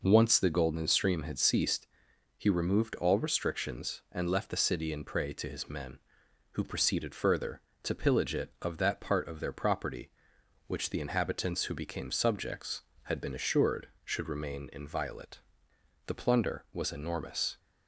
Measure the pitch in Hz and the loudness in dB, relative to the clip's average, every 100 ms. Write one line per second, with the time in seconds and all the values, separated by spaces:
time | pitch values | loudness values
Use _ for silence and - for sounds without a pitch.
0 | 98 110 113 - 92 82 82 80 80 - | 8 8 8 4 4 4 2 2 0 2
1 | 98 87 76 71 - 113 80 - - _ | 2 0 -2 0 2 2 2 -2 -6 _
2 | _ _ _ _ 107 87 87 101 113 - | _ _ _ _ 2 2 4 2 0 0
3 | 87 104 156 - 80 - - 62 - - | 2 4 2 0 0 -2 -6 -6 -8 -10
4 | _ 90 87 95 - 87 - 85 78 76 | _ -2 0 0 0 -2 0 0 -2 -4
5 | 73 87 71 71 71 71 - 73 65 65 | -2 -2 -2 -6 -8 -8 -8 -8 -8 -12
6 | _ _ _ _ _ - 101 - - 87 | _ _ _ _ _ -6 -4 -2 0 0
7 | 76 - 98 85 55 - _ _ - - | -2 0 2 2 0 -8 _ _ -6 0
8 | 143 127 78 76 69 _ 90 82 95 - | 4 4 2 -2 -6 _ -6 0 0 0
9 | - 98 82 80 78 - 107 98 76 64 | 0 0 0 -4 -6 0 0 0 -2 -6
10 | 60 _ _ _ _ _ _ 90 - 90 | -10 _ _ _ _ _ _ -4 -2 -4
11 | 73 90 90 - 92 85 - 80 76 - | -2 0 0 -2 -2 -2 -2 -4 -6 -8
12 | 64 - 120 104 - - - - _ _ | -6 0 2 2 -4 -8 -8 -12 _ _
13 | - 80 71 69 - 151 101 57 - _ | -4 -2 -2 -4 0 4 4 2 -8 _
14 | - - 82 73 73 71 69 71 73 80 | -6 -4 -2 -2 -2 -4 -8 -10 -4 -4
15 | 71 55 - - _ _ _ _ _ _ | -4 -6 -14 -18 _ _ _ _ _ _
16 | - - - 120 98 - - 87 80 71 | -8 -2 2 4 2 -4 -8 -4 -4 -4
17 | 80 85 69 - - - _ _ | -2 -2 -4 -6 -6 -6 _ _